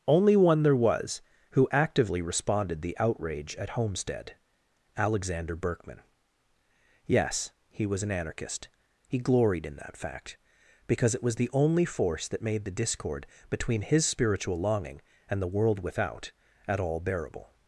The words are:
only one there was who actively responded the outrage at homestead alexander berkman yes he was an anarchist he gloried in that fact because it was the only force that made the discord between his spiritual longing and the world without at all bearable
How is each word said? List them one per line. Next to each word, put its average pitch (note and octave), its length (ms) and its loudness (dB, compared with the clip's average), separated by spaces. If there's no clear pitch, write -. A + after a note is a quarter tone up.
only G3 280 6
one E3 280 6
there C#3+ 120 6
was A2+ 460 2
who C3 200 6
actively B2 500 2
responded F2 600 -2
the E2+ 180 -6
outrage D#2+ 580 -2
at G2+ 140 -8
homestead F#2+ 640 -6
alexander F#2 600 -2
berkman E2+ 460 -6
yes - 460 0
he - 160 -4
was G2 160 -2
an G#2 100 -4
anarchist - 580 -8
he C3+ 80 -2
gloried A#2 480 2
in D2 120 -10
that - 200 -16
fact - 400 -12
because A#2+ 280 2
it - 80 -6
was A#2+ 120 0
the A#2+ 160 -2
only D#3+ 340 2
force F2+ 420 -2
that - 160 -6
made G#2+ 200 -2
the G2+ 80 -6
discord F2 560 -4
between A2 320 -2
his D#3 240 2
spiritual G2+ 540 0
longing F2 420 -4
and G2+ 120 -2
the F#2 60 -2
world G2+ 340 2
without F2 500 -6
at G2 120 0
all E2 220 -2
bearable F2 500 -6